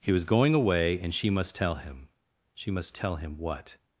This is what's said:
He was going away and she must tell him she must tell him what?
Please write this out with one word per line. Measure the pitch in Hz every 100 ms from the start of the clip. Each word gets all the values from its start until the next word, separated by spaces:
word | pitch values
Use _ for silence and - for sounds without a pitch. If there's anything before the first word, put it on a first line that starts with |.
He | -
was | 92
going | 82 110 143
away | 156 110 87 85 87
and | 87
she | 85 107
must | 98 90
tell | - 90
him | 76 73 65 69 _ _ _ _
she | - -
must | 95 80
tell | - 101 82
him | 78 76
what? | 82 76 - - _ _